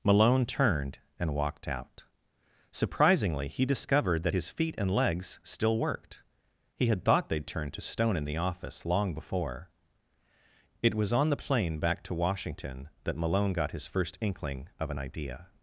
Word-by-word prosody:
Malone 115 +5 +6
turned 80 - +1 0.2
and 80 -4 -1
walked 75 0 -3
out. - - -7 0.7
Surprisingly, 70 -3 +3
he 125 - 0
discovered 130 - +3
that 85 - +1
his 90 -1 +2
feet 160 -1 -2
and 100 -2 0
legs 90 -2 +1
still 110 0 +1
worked. - - -4 0.5
He 125 - +2
had 110 -5 +1
thought - - +4
they'd 75 -2 -2
turned 75 -3 -4
to - - -7
stone 115 -3 +1
in 75 - -1
the 75 +1 -3
office 90 +1 -3
long 90 +2 +1
before. 80 0 -5 1.1
It 115 -2 +4
was 105 +1 +1
on 145 +5 +4
the 145 - +2
plane 110 - -1
back 85 +2 0
to - - -5
Washington 85 -6 -4
that - - -2
Malone 95 +4 +1
got 85 -4 -1
his - - -3
first 90 -1 -2
inkling 75 -9 -4
of 80 -1 -4
an 75 - -4
idea. 70 -1 -7
90 Hz, 170 wpm, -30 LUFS, 75-110 Hz, 1.1 s, Malone